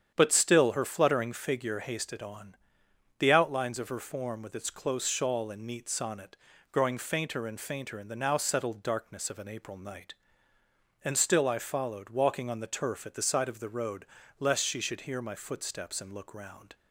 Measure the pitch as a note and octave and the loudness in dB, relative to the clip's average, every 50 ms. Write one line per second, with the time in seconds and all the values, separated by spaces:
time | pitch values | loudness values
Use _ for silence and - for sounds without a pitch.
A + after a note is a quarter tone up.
0 | _ _ _ - D#3 D#3 - - - - F3+ E3 C#3 A#2 G#2+ C#3+ B2 - - - | _ _ _ 4 6 6 8 4 6 8 8 8 8 8 4 0 -2 -2 4 4
1 | D#3+ C#3+ D3 B2 A2+ A#2+ A#2 - - - C#3 A#2+ B2 A2+ G#2+ G#2 - - A#2 A2 | 6 6 6 2 0 -2 -6 -6 -2 -2 -2 -2 -2 -4 -4 -4 -4 -6 -6 -6
2 | - - A#2+ G#2+ A2+ G2+ G#2 G#2 G#2 G2+ F#2 _ _ _ _ _ _ _ _ _ | -6 -8 -8 -10 -10 -12 -12 -14 -16 -18 -20 _ _ _ _ _ _ _ _ _
3 | _ _ _ _ C#3+ C3+ C#3+ E3 E3+ D3 C#3 C3 B2+ B2 A#2 B2 A2+ - C3 A2+ | _ _ _ _ 6 8 10 8 8 6 0 -2 -2 -2 -4 -6 -6 -6 -6 -8
4 | - - - C3+ B2+ B2 A2+ A2 G#2+ G2+ - A2+ - - - - - C#3+ B2+ B2+ | -6 -6 -6 -4 -4 -4 -6 -6 -8 -8 -10 -8 -8 -8 -10 -4 -2 -2 0 0
5 | - - - - C#3+ B2+ B2+ A#2 A2+ G#2+ G2+ G#2 A2 A#2 A#2+ A#2 - - - - | 0 -2 0 2 2 2 2 0 -2 -4 -6 -8 -8 -8 -8 -8 -6 -6 -4 -4
6 | B2 A2 G#2+ G2+ F#2+ G2 - _ - - - - _ _ - C#3+ C3 B2+ B2 A#2+ | -4 -4 -6 -8 -12 -16 -20 _ -20 -20 -20 -20 _ _ 2 4 4 4 2 -2
7 | - - - D#3+ D#3+ - - C3+ A2+ A2+ A2 G#2 - - D3 C#3 C3 - - G#2 | -4 -2 0 0 0 -2 -4 -4 -4 -4 -6 -8 -8 -6 -6 -6 -6 -8 -10 -10
8 | G2+ G#2 A2+ A#2 C3+ C#3 D3 D3 - - - C3+ C3 A#2+ A2 G#2 - B2 A2+ A2 | -8 -8 -6 -2 2 2 2 2 2 2 2 2 0 0 -4 -2 -2 -2 -2 -2
9 | - _ G#2 F#2+ - - G2+ - G2+ G2+ G#2+ A2 - - G2 F#2+ F#2 G2+ G2 F2+ | -4 _ -10 -8 -6 -6 -6 -8 -10 -10 -12 -12 -12 -12 -14 -12 -10 -12 -12 -12
10 | - - - _ _ _ _ _ _ _ _ _ _ _ _ _ _ _ _ _ | -14 -18 -20 _ _ _ _ _ _ _ _ _ _ _ _ _ _ _ _ _
11 | - C#3+ C#3 - - - F#3+ E3 C#3 B2+ A#2 A#2 - - - C#3 C3 B2 G#2+ G2 | -6 -2 0 0 2 4 4 4 4 2 0 -2 -4 -4 -2 -2 -2 -2 -6 -8
12 | G2 G2+ A2+ B2+ C3+ C#3 - - B2+ B2 A#2 A2 A2 - - - D3+ B2+ G#2 - | -12 -6 0 4 4 4 2 0 -6 -6 -4 -6 -6 -8 -4 -4 -2 -2 -4 -4
13 | - G#2+ - - - - - C3+ C3 B2+ A2+ A2 A2+ G#2+ G#2+ A#2+ A#2 A2 G2+ F#2+ | -10 -10 -6 -2 0 2 2 2 0 0 -4 -8 -10 -6 -4 -4 -4 -4 -4 -8
14 | - _ - - - - _ _ C#3 C#3 C#3 - - - - B2 - - A#2+ - | -12 _ -20 -20 -20 -20 _ _ 0 2 2 2 2 -2 -2 -2 -4 -4 -4 -6
15 | - C#3+ C3 B2+ A#2+ A2 G2+ - - - C3+ C#3 - - - - F2+ - - - | -6 -6 -6 -6 -4 -6 -8 -10 -8 -8 -8 -6 -6 -8 -6 -8 -8 -8 -8 -8
16 | G2+ F#2+ G2 G2+ G2 - - G#2 G2+ F#2+ F#2+ - - G2 - _ _ _ | -8 -8 -12 -12 -12 -12 -14 -14 -14 -14 -16 -18 -20 -20 -20 _ _ _